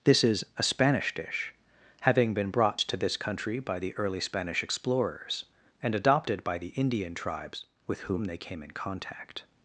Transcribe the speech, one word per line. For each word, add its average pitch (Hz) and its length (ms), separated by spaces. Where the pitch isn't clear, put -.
This - 200
is 110 200
a - 60
Spanish - 500
dish, - 400
having 120 340
been 101 160
brought 104 320
to - 180
this 92 200
country 107 420
by 95 220
the 92 160
early 98 240
Spanish 87 420
explorers, - 840
and 113 140
adopted 123 480
by 90 140
the 87 180
Indian 110 400
tribes 76 480
with - 140
whom 95 240
they 85 100
came 85 260
in - 100
contact. - 760